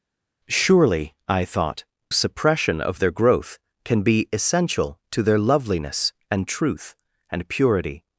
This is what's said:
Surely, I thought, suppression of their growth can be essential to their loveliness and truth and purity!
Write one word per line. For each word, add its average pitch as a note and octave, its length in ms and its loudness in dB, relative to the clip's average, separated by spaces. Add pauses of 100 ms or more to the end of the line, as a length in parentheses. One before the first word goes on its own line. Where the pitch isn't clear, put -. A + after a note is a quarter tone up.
(460)
Surely, A2 680 2 (120)
I F#2 180 0
thought, - 400 -4 (240)
suppression - 720 0
of - 180 -4
their F#2 120 2
growth A2 480 0 (260)
can A2 180 0
be A2 300 2
essential G#2+ 680 -2 (120)
to A#2 120 -2
their G#2+ 160 4
loveliness G#2 760 -2 (180)
and G2 160 -2
truth - 480 -4 (360)
and F2 180 -6
purity! F2 560 0 (140)